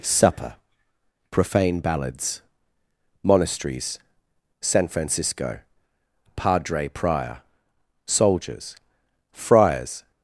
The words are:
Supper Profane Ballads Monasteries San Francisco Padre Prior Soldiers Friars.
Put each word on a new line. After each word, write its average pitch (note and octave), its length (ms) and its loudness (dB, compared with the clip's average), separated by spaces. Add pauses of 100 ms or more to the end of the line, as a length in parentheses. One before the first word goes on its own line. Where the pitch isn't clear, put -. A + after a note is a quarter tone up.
Supper - 540 2 (760)
Profane F#2 480 0
Ballads C#2+ 600 -6 (840)
Monasteries E2 760 0 (640)
San F2+ 260 0
Francisco D2+ 720 -6 (760)
Padre D#2+ 540 -2
Prior C2+ 520 -4 (640)
Soldiers - 720 0 (560)
Friars. E2 720 4 (180)